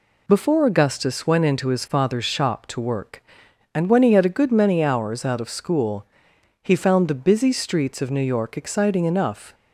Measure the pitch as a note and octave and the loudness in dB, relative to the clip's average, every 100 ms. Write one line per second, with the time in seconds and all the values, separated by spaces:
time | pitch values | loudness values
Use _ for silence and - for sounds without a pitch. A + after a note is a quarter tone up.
0 | _ _ - G3+ - D#4 C#4 E3 C#3+ - | _ _ 2 2 4 2 2 2 0 0
1 | C3+ - - E3 D#3 C3+ C3 B2+ - C#3+ | -6 -4 0 2 2 0 -2 -4 -2 -2
2 | C3 B2 A2 - C3+ G#2+ - - A#2 A2 | -2 -2 -4 -2 -2 -4 -10 -8 -6 -6
3 | - - _ - _ _ _ D#3 F3+ A#3+ | -8 -20 _ -20 _ _ _ -4 2 4
4 | B3+ G#3 F#3 F3+ C#4 A3+ G3+ E3+ D3+ B2 | 6 6 4 0 0 2 2 2 2 0
5 | G#2+ A#2 C3+ A#2+ A2+ - - E3 A2 G#2 | -2 -4 -4 -4 -6 -10 -4 -2 -2 -4
6 | - _ _ _ _ _ - F#3 G3 F#3 | -12 _ _ _ _ _ -2 0 2 2
7 | E3+ C3+ F3 G#3+ C4 B3 - E3+ C3+ - | 0 0 0 2 0 -2 -4 -2 -4 -4
8 | B2+ C#3 C3+ B2 A2+ - - - G#3 F#3 | -4 -2 -2 -2 -4 -10 -8 -2 0 0
9 | E3 F#3 C#3+ G#2 - _ _ | 0 0 -2 -6 -18 _ _